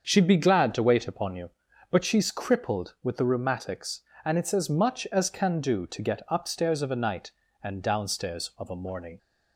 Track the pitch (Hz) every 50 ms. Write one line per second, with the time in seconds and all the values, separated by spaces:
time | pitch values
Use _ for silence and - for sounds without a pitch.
0 | _ - - 208 180 165 202 165 - - 196 180 147 117 104 - 110 123 120 117
1 | - - - - 104 95 90 90 87 85 _ _ _ _ _ _ - _ - 180
2 | - - - 214 185 - - - - - 247 233 - - 110 92 90 - _ _
3 | - 127 120 - 131 123 127 123 123 131 127 117 - - 92 - - - - -
4 | _ _ _ - - 156 160 170 170 - - 196 160 143 147 160 208 254 - -
5 | - - - 190 180 - - - 196 185 170 160 135 135 117 95 87 - - -
6 | 107 113 104 - - - 160 175 - - - - 170 165 160 143 143 131 131 123
7 | 117 110 95 85 - - _ _ _ _ _ _ - 101 98 95 92 110 104 107
8 | 101 98 - - - 92 85 85 - - _ - 98 - 92 90 92 92 92 90
9 | 85 82 82 92 _ _ _ _ _ _ _